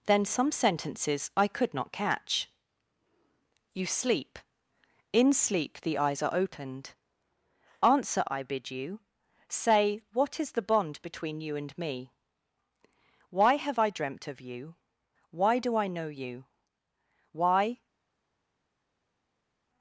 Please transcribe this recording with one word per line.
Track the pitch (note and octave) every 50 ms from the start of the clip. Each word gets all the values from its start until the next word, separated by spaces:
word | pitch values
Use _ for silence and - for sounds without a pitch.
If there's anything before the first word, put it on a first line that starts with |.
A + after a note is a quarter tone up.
| _
Then | - G3+ G#3 G3+
some | - - - B3+ D4+
sentences | - - - G#3+ F3 D#3+ - D#3 - - - D3+ D3 C#3 - - _
I | G3 G3+
could | G#3 - - B3+ - -
not | C#3 - -
catch. | - - G#3 F#3 C#3 - _ - - - - _ _ _ _ _ _ _ _ _ _ _ _ _ _ _ _ _ _ _ _ _ _ _ _ _
"You | _ F#3 F#3
sleep; | - - - - B3+ A3 D3 - _ _ - _ _ _ _ _ _ _ _ _ _ _ _ _ _ -
in | A3 B3 C4+
sleep | C#4 - - - G#3 F3 C#3+ - _ -
the | - E3 D#3
eyes | - D3 C#3+ C#3+ C#3 D3+
are | - -
opened. | F3+ F#3+ F#3+ - - C#3 C3+ C3 C3+ C3+ - - _ _ _ _ _ _ _ _ _ _ _ _ _ _ _ _ _ -
Answer, | A3+ C4+ C#4+ A#3+ - - G3 -
I | - C#3 C3+
bid | C3+ - C#3 C3 B2 -
you; | C3 B2+ C3 D#3+ G3+ A3 _ _ _ _ _ _ _ _ _
say | _ - - - A#3 A3 G#3 G#3 G#3 G#3 A3+ _ _
what | _ A#3+ C#4+ C4+ - -
is | D4+ - -
the | A#3 F#3
bond | - A3 G#3+ F#3 D#3 D3 - -
between | E3+ - - E3+ D#3 D#3 D#3
you | D#3 D3+ D3
and | D3 C#3+ C#3+ -
me? | - F3 D#3 C3 B2+ C3 C3 _ _ _ _ _ _ _ _ _ _ _ _ _ _ _ _ _ _ _ _ _ _ _ _
Why | F3+ F#3 G3+ A#3 C#4
have | D4 C#4+ C#4+ B3
I | A#3 A3 G#3+
dreamt | F#3+ - D3+ C3+ D3 - -
of | D#3 C3 -
you? | C3 B2 B2 A#2+ C3+ D#3+ E3+ _ _ _ _ _ _ _ _ _ _ _
Why | - E3 F#3 G#3+ A#3+ B3+
do | A3+ B3 A3+
I | A3 G#3
know | G3 F3+ E3+ D#3+ D#3
you? | D3 C3+ C3 B2 B2 B2+ C3+ _ _ _ _ _ _ _ _ _ _ _ _ _ _ _ _ _
Why | - D3+ E3+ F3+ F3+ F#3+ G3+ A3+ B3 _ _ _ _ _ _ _ _ _ _ _ _ _ _ _ _ _ _ _ _ _ _ _ _ _ _ _ _ _ _ _ _ _ _ _ _ _ _ _ _ B3